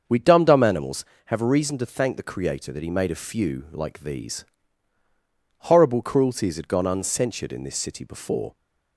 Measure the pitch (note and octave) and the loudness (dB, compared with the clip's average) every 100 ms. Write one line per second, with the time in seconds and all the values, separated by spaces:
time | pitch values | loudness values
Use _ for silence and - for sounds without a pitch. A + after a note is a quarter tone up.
0 | _ A#2+ E3+ E3+ D#3+ C#3 A2+ F2 C2+ C#2 | _ 2 6 6 8 6 6 2 -4 -10
1 | - _ - A2 A#2 C#3+ D3 C#3 A#2+ - | -12 _ -6 -2 2 2 0 -6 -6 -2
2 | C3 G#2+ - - E2+ C#2+ - C#2 E2 F#2 | -2 -2 -10 -4 -4 -4 -8 -8 -4 -2
3 | F#2 D#2+ - A2+ F2+ C2+ D2 D2 D2+ - | -2 -4 -6 -2 -2 -4 -10 -8 -8 -8
4 | D2 C2+ A1 - - _ _ _ _ _ | -10 -10 -10 -12 -14 _ _ _ _ _
5 | _ _ _ _ _ _ - E3+ D#3 A#2+ | _ _ _ _ _ _ 4 6 6 2
6 | - C#3 C3 - G2 D#2 D2+ F#2 F#2 F#2+ | 0 2 2 0 -4 -4 -2 -2 0 -2
7 | F#2 - B2 - - B1+ C2+ - - - | -4 -2 -2 -4 -8 -8 -8 -8 -8 -10
8 | C#2 - - - - _ _ _ _ | -16 -14 -6 -6 -6 _ _ _ _